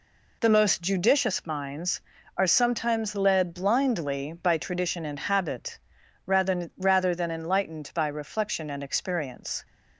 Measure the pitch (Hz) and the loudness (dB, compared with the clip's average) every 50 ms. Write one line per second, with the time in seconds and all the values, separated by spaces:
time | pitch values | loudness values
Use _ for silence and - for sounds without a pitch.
0 | _ _ _ _ _ _ _ _ - 220 214 214 214 202 - - 170 180 196 185 | _ _ _ _ _ _ _ _ 4 6 6 6 6 4 2 -2 0 0 0 2
1 | 170 220 277 277 - - - - _ 165 156 147 143 139 139 151 175 175 - - | 4 4 4 4 2 -2 -2 -4 _ -4 -4 -4 -4 -4 -6 -4 -4 -4 -6 -6
2 | _ _ _ - _ - _ - 190 175 - - 247 240 240 - - 233 233 226 | _ _ _ -20 _ -10 _ 0 0 2 2 2 2 2 0 -2 -2 -2 0 0
3 | 220 202 - 202 196 196 190 190 185 175 170 180 185 196 226 269 277 269 233 180 | -2 -4 -2 2 4 4 4 4 2 0 -2 -2 0 2 2 4 2 2 0 0
4 | 151 143 139 139 139 151 165 170 - 180 170 156 - - 180 175 180 165 - 180 | 0 -2 -2 -2 -4 -6 -8 -2 0 2 2 2 0 -4 -2 -2 -2 -2 -2 -4
5 | 160 151 147 143 - - 196 196 185 160 131 117 _ - - - _ _ _ _ | -4 -4 -6 -6 -2 0 0 0 0 -2 -6 -6 _ -12 -14 -14 _ _ _ _
6 | - _ _ _ _ - 190 190 185 185 185 180 175 160 _ - 185 190 190 190 | -20 _ _ _ _ 0 2 2 2 2 0 -2 -2 -6 _ -2 2 2 4 4
7 | 180 180 175 165 175 170 165 165 160 165 185 196 202 - 160 156 143 - - 170 | 2 0 0 0 -2 -2 -2 -4 -2 0 0 0 0 -2 -6 -8 -10 -6 -2 -2
8 | 156 151 143 151 143 - - 220 214 208 - - 156 147 143 143 143 135 - - | -2 -2 -2 -6 -8 -6 -4 -4 -4 -2 -4 -6 -6 -6 -6 -6 -6 -4 -6 -6
9 | - - 180 170 147 131 123 - - - - - - _ _ _ _ _ _ | -4 -2 -4 -4 -4 -6 -10 -12 -10 -8 -10 -10 -10 _ _ _ _ _ _